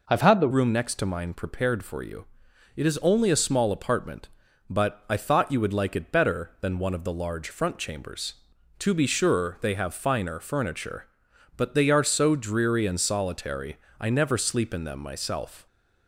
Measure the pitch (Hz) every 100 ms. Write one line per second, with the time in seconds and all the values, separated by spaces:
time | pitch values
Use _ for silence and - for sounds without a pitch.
0 | - 117 151 214 143 131 127 113 120 -
1 | 98 87 87 85 82 - 127 113 - 71
2 | 57 52 - - - _ _ - 151 147
3 | 165 220 220 151 - 135 113 95 - 120
4 | 85 58 - - _ _ _ 95 104 -
5 | - 107 - 151 - 135 104 101 98 92
6 | - 165 143 85 85 _ 95 90 92 90
7 | 87 85 87 82 78 - 170 - - 76
8 | - - - - _ _ _ _ 202 175
9 | 135 - 180 98 87 - 110 98 90 -
10 | 135 127 90 80 - 143 104 - - -
11 | - _ _ _ _ - 123 147 143 147
12 | 135 - 151 151 107 110 117 117 104 90
13 | - 104 92 87 - 69 69 - _ _
14 | 110 127 151 123 - 123 110 87 80 69
15 | 71 71 - 85 - - _ _ _ _